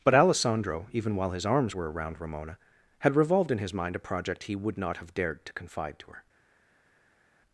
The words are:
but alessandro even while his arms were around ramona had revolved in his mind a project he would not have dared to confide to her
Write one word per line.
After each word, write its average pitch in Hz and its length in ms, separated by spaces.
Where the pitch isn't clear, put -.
but 131 120
alessandro 110 760
even 110 240
while 92 160
his 90 140
arms 117 300
were 85 180
around 80 300
ramona 78 360
had 143 180
revolved 156 340
in 113 80
his 98 140
mind 90 220
a - 60
project 90 440
he 104 100
would 101 220
not 87 220
have 82 180
dared 82 300
to - 80
confide 80 460
to - 120
her - 120